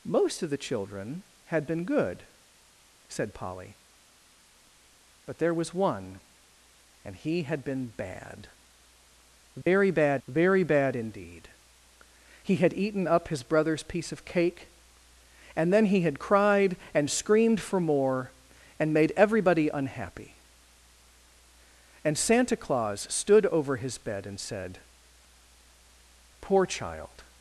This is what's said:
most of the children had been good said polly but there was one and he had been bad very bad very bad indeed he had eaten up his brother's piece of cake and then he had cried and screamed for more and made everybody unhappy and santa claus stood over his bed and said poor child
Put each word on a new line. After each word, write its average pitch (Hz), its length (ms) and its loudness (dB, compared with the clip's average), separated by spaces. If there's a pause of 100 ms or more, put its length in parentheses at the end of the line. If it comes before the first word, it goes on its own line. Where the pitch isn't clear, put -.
most 262 380 0
of 170 80 -6
the 143 80 -4
children 107 640 -8 (220)
had 151 220 -4
been 165 180 -4
good 185 380 -2 (840)
said 113 260 -8
polly 92 440 -14 (1500)
but 135 120 -12
there 170 160 0
was 165 200 -4
one 101 480 -4 (840)
and 98 100 -12
he 165 280 -4
had 143 200 -6
been 131 240 -6
bad 98 640 -12 (1040)
very 190 360 2
bad 147 360 2
very 180 380 2
bad 139 340 2
indeed 101 540 -10 (920)
he 196 140 2
had 160 180 4
eaten 196 320 -2
up 165 220 2
his 139 160 -6
brother's 156 400 0
piece - 280 -8
of 151 120 -14
cake 175 440 -2 (840)
and 165 180 2
then 214 140 6
he 190 160 4
had 156 160 0
cried 202 580 4 (180)
and 147 160 2
screamed 226 500 2
for - 200 -2
more 135 520 0 (480)
and 156 120 0
made 156 200 4
everybody 180 560 4
unhappy 131 720 -8 (1600)
and 151 140 0
santa 240 380 2
claus 110 580 -4
stood 202 320 6
over 143 300 0
his 120 220 -8
bed 98 280 -8
and 101 140 -10
said 92 400 -10 (1600)
poor 190 260 4
child 82 580 -10 (180)